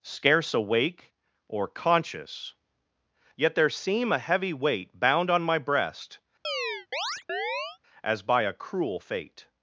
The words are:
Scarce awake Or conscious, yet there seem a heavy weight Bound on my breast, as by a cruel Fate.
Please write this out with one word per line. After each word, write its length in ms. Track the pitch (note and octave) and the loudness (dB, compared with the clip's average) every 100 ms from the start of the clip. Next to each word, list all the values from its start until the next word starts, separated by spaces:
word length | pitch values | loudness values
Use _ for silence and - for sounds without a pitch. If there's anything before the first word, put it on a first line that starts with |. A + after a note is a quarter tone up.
Scarce 520 | - - C#3 D#3+ D#3 | -14 0 4 4 2
awake 600 | A#2+ G#2 A#2 D3+ F3+ - _ _ _ _ | -2 2 2 2 -4 -20 _ _ _ _
Or 200 | G#2 G2 | -6 -4
conscious, 840 | - E3 E3+ - E2 C#2+ - - _ _ _ _ _ _ _ _ - | -2 2 2 2 -12 -12 -14 -14 _ _ _ _ _ _ _ _ 0
yet 200 | D3+ D#3 | 0 4
there 140 | D3+ | 2
seem 420 | - - G#3+ A#3+ | 2 -2 0 2
a 60 | C#3 | 0
heavy 360 | B2 F#3 F#3+ | 2 0 0
weight 440 | C#3+ C#3+ G#2+ F2 F#2 | 0 0 0 -4 0
Bound 320 | B2 D3+ F3+ | 4 4 4
on 120 | F3 | 2
my 160 | E3 D#3+ | 2 0
breast, 640 | C#3 C#3+ E2+ - - - _ _ D5 C5+ A#4 G4+ F#4 C#5 G#5+ C6+ - F#4 A#4 C5+ D#5+ F#5 _ - | 2 0 0 -4 -18 -20 _ _ -6 -4 -4 -8 -8 -8 -8 -8 -8 -6 -4 -4 -8 -12 _ -8
as 200 | - A2 | -4 -2
by 220 | F#2+ B2 | 2 2
a 80 | G#2 | 2
cruel 480 | F#2 - F#3+ C#3 F2+ | -4 -8 -4 -2 -4
Fate. 500 | - G2+ D2 - - _ | -4 -6 -6 -18 -20 _